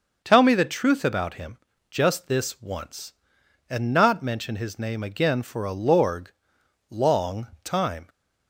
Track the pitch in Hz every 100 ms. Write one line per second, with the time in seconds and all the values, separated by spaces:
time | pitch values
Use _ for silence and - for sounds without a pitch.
0 | _ _ - 226 254 220 165 - 262 277
1 | 135 107 87 - 80 - _ _ _ -
2 | 156 - - 131 - - 101 90 - -
3 | - _ _ _ _ _ _ 123 117 143
4 | 226 220 127 113 - 107 113 - 110 113
5 | 104 101 160 127 117 120 101 95 117 175
6 | 107 87 92 _ _ _ _ _ _ 104
7 | 143 123 90 101 117 - - 180 160 82
8 | 85 _ _ _